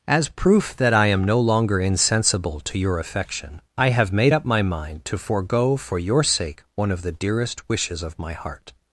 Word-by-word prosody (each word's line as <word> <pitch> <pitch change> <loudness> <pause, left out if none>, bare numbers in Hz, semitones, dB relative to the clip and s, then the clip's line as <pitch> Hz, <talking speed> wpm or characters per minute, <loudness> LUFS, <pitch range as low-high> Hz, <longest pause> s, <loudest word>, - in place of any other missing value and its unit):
"As 145 0 +2
proof 195 +2 +2
that 120 -3 +3
I 105 0 +6
am 95 -2 +2
no 110 +5 +2
longer 110 -4 +2
insensible 95 -2 +2
to 95 - -5
your 95 -2 -1
affection, 80 -1 -7 0.2
I 130 0 +3
have 115 -6 +2
made 120 +9 +4
up 155 -2 +2
my 110 -4 +2
mind 80 -4 -6
to 105 - -4
forego 110 +7 0
for 115 -9 -5
your 110 - +1
sake 85 - 0
one 105 -1 -1
of 90 -1 -7
the 90 - -5
dearest 110 +7 -4
wishes 90 -6 -3
of 80 -1 -10
my 85 0 -8
heart. - - -12
105 Hz, 200 wpm, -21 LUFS, 90-120 Hz, 0.2 s, I